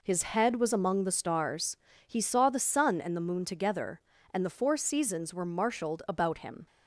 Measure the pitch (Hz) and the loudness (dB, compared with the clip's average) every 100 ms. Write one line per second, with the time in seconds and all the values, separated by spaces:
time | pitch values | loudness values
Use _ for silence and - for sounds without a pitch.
0 | - 180 - 220 233 240 233 220 185 196 | 0 0 0 2 2 4 2 2 2 2
1 | 190 180 175 165 147 156 - - _ - | 0 0 0 0 0 -2 -6 -8 _ -20
2 | _ 233 208 247 262 254 - 277 294 175 | _ -2 2 4 4 4 0 2 2 2
3 | 175 170 170 180 180 170 196 185 107 170 | -2 -2 -2 -2 -4 -2 -2 0 -6 -10
4 | _ _ _ 190 185 - 254 302 - 285 | _ _ _ -2 -2 0 0 2 0 0
5 | 269 165 165 175 175 175 226 - 156 165 | 0 -2 -6 -6 -4 -2 -2 -2 -4 -4
6 | - 180 170 160 - - 170 _ | -6 0 0 -2 -8 -14 -18 _